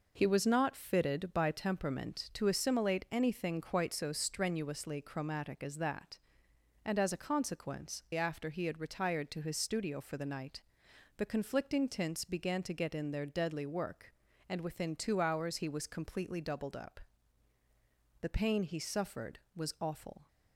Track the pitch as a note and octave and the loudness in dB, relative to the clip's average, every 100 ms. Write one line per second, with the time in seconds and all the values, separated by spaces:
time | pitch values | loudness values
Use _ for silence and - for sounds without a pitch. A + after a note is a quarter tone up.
0 | _ - G3 G3 A3+ A#3+ C4+ - - F#3 | _ 2 6 6 6 6 4 0 2 4
1 | D3+ C#3+ F3+ F3 D#3 - F#3+ F3+ D3+ C3 | 4 0 0 2 2 2 -2 0 0 -2
2 | - - - - G#3 F#3+ C4 B3 G#3 F#3 | -4 -8 -10 2 2 4 4 4 4 2
3 | - A#3 B3+ - F3+ E3 - F#3 E3+ - | 0 2 2 2 -2 -2 0 2 2 0
4 | D3+ D3+ - - F#3 E3+ D3 D3+ - D3 | -2 0 -2 0 0 2 -2 -4 -4 -6
5 | - E3 D3+ D#3 D3 - C#3+ D3 D#3+ C#3+ | -4 -4 -2 -2 -4 -6 -8 -2 -2 -2
6 | - - _ _ _ _ _ _ - G#3 | -10 -18 _ _ _ _ _ _ 0 4
7 | G3 F3+ - D4 - E3+ - C3+ - - | 4 0 2 2 2 -2 -6 -6 -8 -12
8 | _ D#3+ E3+ D#3 D#3+ D#3 E3+ D#3 D#3 - | _ 0 0 0 -6 -2 -2 -2 -6 -2
9 | F#3 D#3+ D3 D#3+ D#3 D3+ - A3 F#3+ C#3 | 0 0 -2 -4 -4 -2 0 0 0 -4
10 | - C#3+ C#3+ C#3 C3 - _ _ - - | -6 -4 -4 -4 -6 -12 _ _ -20 -20
11 | - - G#3 A3 G3+ C4+ C4+ C#4+ C4+ - | -20 -6 0 0 2 2 4 2 2 0
12 | D#3+ D#3+ - F3 F3+ F#3 F#3 E3 E3 D#3 | 0 -2 -4 -2 0 0 -2 -2 -2 0
13 | D3 C#3+ C#3+ F3 E3 D3+ C#3+ E3+ E3 - | -2 -2 -2 0 0 0 -2 -2 -4 -6
14 | - _ _ _ - F3+ E3+ - E3+ D#3 | -20 _ _ _ -6 -4 -4 -2 -2 0
15 | - G3 E3 D#3+ E3 - D#3+ D3 - - | 0 2 4 2 0 -2 -2 -2 -4 -6
16 | D#3 - F3+ F3 D#3 D3 C#3+ - - - | -4 -4 -4 -4 -4 -4 -4 -8 -12 -14
17 | - _ _ _ _ _ _ _ _ _ | -18 _ _ _ _ _ _ _ _ _
18 | _ _ E3 - A3 G#3+ F3 E3 - G#3 | _ _ -2 2 4 2 2 -2 -2 -2
19 | F#3+ - A2+ - _ E3 D#3 - D#3+ D3+ | -2 -4 -8 -10 _ -6 -6 -2 -4 -4
20 | - - - _ _ | -12 -16 -20 _ _